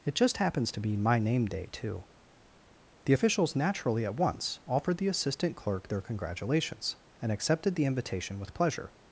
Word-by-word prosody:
It 145 - -2
just 250 0 +5
happens 150 - +1
to - - -7
be 105 0 -1
my 115 +3 +4
name 115 +2 +2
day 95 -3 -6
too." - - -7 1.0
The 135 - +6
officials 190 -1 +4
naturally 135 - +1
at 100 - -4
once - - 0
offered 145 +8 +1
the 195 +2 -1
assistant 175 -3 0
clerk 100 -2 -4
their 100 -2 -3
congratulations, 105 - -2 0.3
and 115 -2 -1
accepted 160 - +1
the 155 -4 +2
invitation 100 -8 -2
with 100 0 -10
pleasure. 170 -6 0
125 Hz, 170 wpm, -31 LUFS, 105-165 Hz, 1.0 s, The